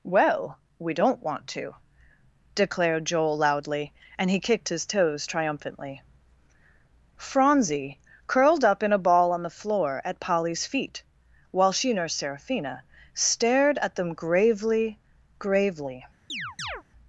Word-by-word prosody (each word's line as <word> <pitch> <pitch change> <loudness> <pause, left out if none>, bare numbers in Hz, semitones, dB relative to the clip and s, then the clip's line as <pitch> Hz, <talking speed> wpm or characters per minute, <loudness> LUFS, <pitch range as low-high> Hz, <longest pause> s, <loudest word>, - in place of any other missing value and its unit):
"Well, - - +2 0.2
we 165 -2 -5
don't 260 - +2
want - - -6
to," - - -8 0.8
declared 170 -5 +1
Joel 160 -2 0
loudly, 145 0 -1 0.2
and 190 -1 0
he 195 0 +2
kicked 225 0 0
his 165 -3 -3
toes 155 -7 0
triumphantly. 150 -4 -6 1.1
Phronsie, 240 - +2 0.3
curled 285 +3 +5
up 205 -1 +4
in 210 - +2
a 200 -3 +2
ball 175 -1 +5
on 175 0 -3
the 170 - -7
floor 185 -9 -2
at 180 0 -7
Polly's 170 -1 -1
feet, 270 - -5 0.5
while 190 +1 +3
she 245 +7 +1
nursed 170 -6 -2
Seraphina, 145 - -6 0.3
stared 275 +5 +3
at 205 - -3
them 175 -3 -3
gravely 220 +6 +1 0.4
gravely. 190 -11 -1
180 Hz, 125 wpm, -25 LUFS, 155-215 Hz, 1.1 s, curled